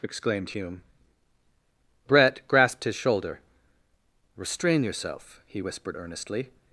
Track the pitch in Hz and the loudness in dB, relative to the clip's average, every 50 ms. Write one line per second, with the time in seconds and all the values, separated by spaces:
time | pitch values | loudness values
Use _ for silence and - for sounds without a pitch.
0 | - 107 - - - 120 107 101 95 - - 107 95 87 90 92 - _ _ _ | -10 -10 -12 -4 -2 -2 -2 -2 -4 -6 -8 -8 -8 -8 -10 -12 -16 _ _ _
1 | _ _ _ _ _ _ _ _ _ _ _ _ _ _ _ _ _ _ _ _ | _ _ _ _ _ _ _ _ _ _ _ _ _ _ _ _ _ _ _ _
2 | _ - 135 143 131 127 - - _ - - 135 127 120 - - - 117 104 - | _ 4 6 6 6 6 4 -2 _ 2 6 6 6 6 4 -4 -6 -4 -4 0
3 | - 131 110 98 85 85 73 - _ _ _ _ _ _ _ _ _ _ _ _ | 0 2 2 2 0 -6 -10 -12 _ _ _ _ _ _ _ _ _ _ _ _
4 | _ _ _ _ _ _ _ - 95 - - - - 175 165 151 127 104 85 - | _ _ _ _ _ _ _ -10 -8 -8 -6 -2 0 2 2 2 0 -2 -4 -6
5 | - 85 71 - - - - - _ _ - 104 92 95 - - _ 95 - 82 | -8 -8 -10 -10 -16 -20 -20 -20 _ _ -8 -6 -6 -6 -8 -8 _ -10 -10 -10
6 | 87 85 85 - - - 101 113 131 - _ _ _ _ | -12 -12 -12 -12 -10 -6 -6 -6 -6 -8 _ _ _ _